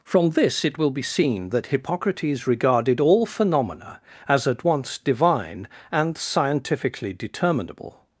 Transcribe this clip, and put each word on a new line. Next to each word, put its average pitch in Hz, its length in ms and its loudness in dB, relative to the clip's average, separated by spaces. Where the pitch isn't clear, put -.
From 170 280 4
this 214 340 0
it 147 140 -2
will 151 140 0
be 131 120 -6
seen 107 460 -2
that 113 180 -2
Hippocrates 147 800 -2
regarded 123 540 2
all 190 260 4
phenomena 139 720 -2
as 139 180 2
at 127 180 -2
once 151 360 0
divine 113 720 0
and 160 280 0
scientifically 139 960 -2
determinable. - 920 -4